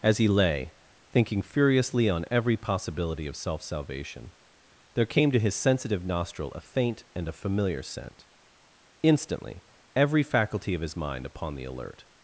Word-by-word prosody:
As 110 0 +5
he 115 - +5
lay, 90 -10 +3 0.4
thinking 110 -4 +2
furiously 130 0 +3
on 85 -3 -1
every 120 -1 +3
possibility 90 -7 -3
of 70 - -9
self - - -5
salvation, 70 +1 -8 0.6
there 115 - +3
came 145 +6 +4
to 125 - +4
his 105 -3 +1
sensitive 130 -8 +1
nostril 85 -1 -4
a - - -11
faint 120 -4 -2
and 85 -2 -5
a - - -4
familiar 95 -5 -2
scent. - - -11 0.8
Instantly 155 -1 +2 0.3
every 145 +2 +5
faculty 110 -7 0
of 85 - -3
his 80 0 -6
mind 70 -5 -5
upon 75 +1 -8
the 65 - -9
alert. 65 -1 -11
100 Hz, 155 wpm, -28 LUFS, 85-120 Hz, 0.8 s, As